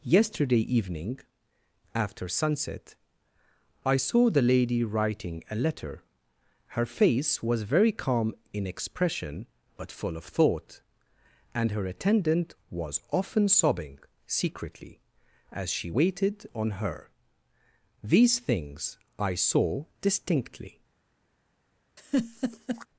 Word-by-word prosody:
Yesterday 155 - +4
evening, 110 - -2 0.7
after 105 -5 -3
sunset, 150 - -2 0.9
I 135 0 +4
saw 235 - +4
the 145 -8 +3
lady 120 -1 +3
writing 105 -6 -2
a - - -3
letter, 155 +8 -3 0.6
her 120 0 -1
face 120 +4 +2
was 115 -2 0
very 190 - +4
calm 115 - -1 0.2
in 100 -2 -3
expression, 95 - -3 0.3
but - - -10
full 80 - -5
of 80 - -10
thought, - - +1 0.7
and 115 -2 0
her 105 -2 -3
attendant 170 - +1
was 80 -4 -3
often 200 +2 +2
sobbing 75 - +4 0.3
secretly, - - -4 0.5
as - - -5
she 85 - -3
waited 190 - +1
on 110 -3 -3
her. 100 -7 -6 0.9
These 235 - +6
things 80 - -3 0.2
I 100 -3 -1
saw 125 - +2
distinctly." 200 0 -1
120 Hz, 100 wpm, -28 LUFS, 100-160 Hz, 0.9 s, These